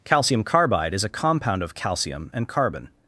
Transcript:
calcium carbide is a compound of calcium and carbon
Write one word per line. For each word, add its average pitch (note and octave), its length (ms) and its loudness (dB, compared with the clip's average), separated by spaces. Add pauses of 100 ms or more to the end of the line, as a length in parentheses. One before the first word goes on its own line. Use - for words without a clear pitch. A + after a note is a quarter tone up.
calcium C3+ 400 4
carbide G2+ 500 2
is G2 100 -2
a G#2+ 60 -2
compound C3 540 0
of E2+ 120 -8
calcium E2 580 -6
and A#2 140 -4
carbon D2+ 420 -2 (180)